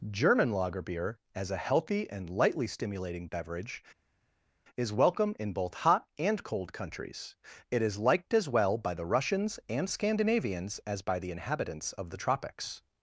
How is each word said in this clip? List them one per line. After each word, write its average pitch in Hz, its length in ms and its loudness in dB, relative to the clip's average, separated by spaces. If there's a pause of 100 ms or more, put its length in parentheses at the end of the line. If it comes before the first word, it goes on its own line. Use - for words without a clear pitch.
German 143 420 4
lager 92 300 0
beer, 87 380 -4 (160)
as 95 160 -4
a 92 100 -2
healthy 170 480 0
and 95 180 -8
lightly 127 380 2
stimulating 92 640 -4
beverage, 85 560 -6 (920)
is 113 160 -2
welcome 175 460 4
in 104 140 -2
both 90 200 -2
hot - 360 4 (100)
and 196 240 0
cold 95 300 -4
countries. - 640 -8 (340)
It 123 100 2
is 104 200 2
liked 135 340 4
as 208 140 4
well 107 280 4
by 95 180 -2
the 85 120 -4
Russians 190 640 0
and 139 200 0
Scandinavians 202 960 0
as 104 160 -2
by 92 200 0
the 90 100 -6
inhabitants 87 600 -4
of 90 180 -8
the 117 80 -8
tropics. - 640 -4 (220)